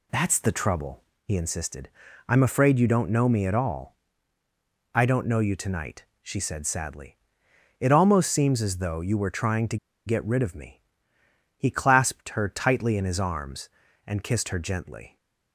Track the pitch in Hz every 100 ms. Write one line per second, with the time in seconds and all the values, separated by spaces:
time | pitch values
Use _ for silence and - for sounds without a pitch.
0 | _ 120 175 - 113 - 107 87 71 67
1 | _ _ - 98 82 85 82 67 65 _
2 | - - - 123 127 - 143 127 120 117
3 | 85 113 123 113 95 107 131 69 64 _
4 | _ _ _ _ _ _ _ _ _ 120
5 | 120 127 - 113 104 98 98 90 69 -
6 | _ _ - 104 - 78 73 87 78 71
7 | 65 _ _ _ _ _ _ _ 127 151
8 | 196 202 - - 143 127 104 90 90 82
9 | 90 107 98 - 113 110 113 110 _ _
10 | - 113 95 123 110 78 64 _ _ _
11 | _ _ _ _ _ _ 131 - 135 131
12 | 123 - - - 101 - 135 131 117 104
13 | 95 90 92 80 69 67 - _ _ _
14 | - 101 - 117 - 92 80 90 71 57
15 | 55 _ _ _ _